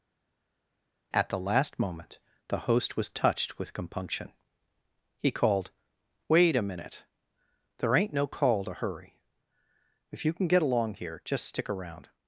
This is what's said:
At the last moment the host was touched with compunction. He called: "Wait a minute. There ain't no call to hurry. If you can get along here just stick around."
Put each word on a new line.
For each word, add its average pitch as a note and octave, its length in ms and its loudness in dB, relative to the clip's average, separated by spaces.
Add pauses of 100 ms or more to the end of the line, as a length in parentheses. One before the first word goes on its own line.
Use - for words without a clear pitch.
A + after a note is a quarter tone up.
(1120)
At G2+ 140 2
the F#2+ 120 -4
last G#2+ 380 0
moment F2 420 -4 (280)
the F#2+ 120 -2
host - 360 0
was G#2+ 140 -2
touched - 480 0
with - 160 -8
compunction. - 580 -6 (840)
He C#3+ 120 2
called: G2+ 400 2 (560)
"Wait E3 300 4
a A2+ 60 4
minute. F#2+ 420 -8 (760)
There A#2 140 2
ain't D3 200 2
no C#3+ 120 2
call A#2 380 2
to G2 100 -8
hurry. F#2 460 -6 (920)
If - 140 -12
you D#3 80 2
can F3+ 160 -2
get F3+ 140 6
along A#2+ 320 2
here E2 340 -8
just - 200 -2
stick - 220 -4
around." F#2 420 -8 (180)